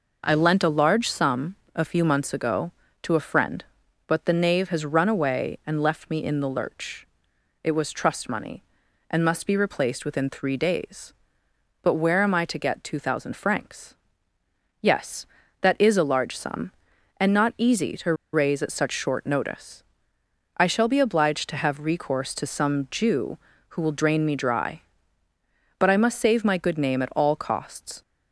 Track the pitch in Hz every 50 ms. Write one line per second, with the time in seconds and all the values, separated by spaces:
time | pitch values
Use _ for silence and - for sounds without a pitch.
0 | _ _ _ _ - 156 151 156 165 175 180 196 - 165 151 151 147 156 196 233
1 | 233 - - - 165 143 123 127 139 170 196 _ _ _ _ - 160 - - 170
2 | 170 160 143 143 143 - - 139 - 120 98 95 165 175 _ _ _ _ _ _
3 | - - 170 156 - - - 151 113 - 92 - - _ _ _ _ _ _ _
4 | _ - 160 165 _ - 170 170 175 170 175 185 190 - 180 156 151 143 151 160
5 | 175 214 226 185 151 135 127 127 - - - - _ 151 156 151 147 151 156 -
6 | - _ 160 156 - 143 147 143 139 135 131 131 110 - _ - - - - -
7 | - _ _ _ _ _ _ _ _ _ _ _ - 165 151 160 151 - - -
8 | - 165 - - - - 123 107 - - - - _ _ _ _ _ _ _ _
9 | _ _ - 165 165 165 170 - - - 196 196 202 190 - - 139 120 127 -
10 | - 151 - 139 135 135 - - - 135 135 123 151 175 180 - - _ - -
11 | - - _ _ _ _ _ _ _ _ _ _ _ _ _ _ _ 175 143 160
12 | 160 165 170 190 208 202 190 175 170 - - 151 - 139 - - - - - 143
13 | - 147 123 - - - - - - 196 214 - - _ - - - - _ _
14 | _ _ _ _ _ _ _ _ _ _ _ _ _ _ _ _ - 208 151 -
15 | - - - - - _ _ _ _ _ _ _ - 190 180 - 202 220 214 196
16 | 156 139 131 131 123 - - - - - - - - 190 _ _ _ _ _ _
17 | _ _ _ _ 196 196 202 208 214 233 - - 226 247 247 185 156 - - -
18 | - 175 160 - _ _ - 156 143 143 143 139 151 - - - 147 135 - -
19 | - 143 131 - _ - 143 139 113 - - - - - - - _ _ _ _
20 | _ _ _ _ _ _ _ _ _ _ _ - 180 175 - - 226 226 262 277
21 | 277 220 - 160 151 151 151 - - - - 139 160 147 139 143 147 156 170 170
22 | - - 135 131 135 - - - 147 - - - 151 143 143 143 135 - - -
23 | 220 233 180 131 95 - 147 - _ _ _ _ _ _ - - 160 156 151 -
24 | 156 151 156 156 156 151 147 131 - 127 117 113 - - 165 165 _ _ _ _
25 | _ _ _ _ _ _ _ _ _ _ _ _ _ _ _ _ 190 185 196 202
26 | 226 240 - - - 220 226 233 214 208 190 175 - 175 165 156 143 135 131 131
27 | 131 - - - 147 143 143 _ - - 113 - - - - - _ - - -
28 | _ _ _ _ _ _